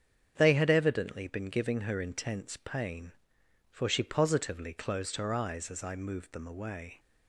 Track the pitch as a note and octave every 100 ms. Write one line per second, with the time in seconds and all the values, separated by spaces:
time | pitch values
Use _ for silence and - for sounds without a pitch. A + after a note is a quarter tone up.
0 | _ _ _ - D#3 C#3+ D#3 D#3+ D#3 A2+
1 | F#2+ - F#2+ G2+ F#2+ A#2+ A#2 A#2 G#2 G2
2 | F2+ F2 - G#2 - - - C3+ G#2 E2+
3 | E2+ - _ _ _ _ _ - A#2+ -
4 | A2+ - D#3 D#3 - E2+ E2+ - - G2
5 | F#2+ - G#2 A#2 G#2 E2+ - F#2 F#2 F#2
6 | G2 F#2+ - E2 E2 F2 G#2+ F#2 E2+ -
7 | _ _